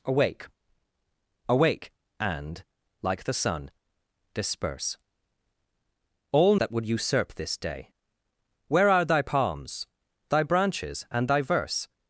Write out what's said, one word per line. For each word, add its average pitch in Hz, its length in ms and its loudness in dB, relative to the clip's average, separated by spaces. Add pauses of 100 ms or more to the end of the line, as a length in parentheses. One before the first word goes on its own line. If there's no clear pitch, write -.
Awake! 131 420 0 (1000)
awake! 131 440 2 (280)
and, 82 440 -4 (380)
like 95 220 -2
the 131 100 -2
sun, 76 380 -2 (640)
disperse - 640 -4 (1300)
All 185 240 6
that 147 160 0
would 113 160 -2
usurp 113 480 0
this - 220 -6
day: 69 340 -8 (800)
Where 185 200 4
are 180 160 4
thy 151 180 2
palms, 87 640 -2 (420)
thy 151 140 2
branches, 170 680 -2
and 123 180 0
thy 143 120 2
verse 135 480 -4 (200)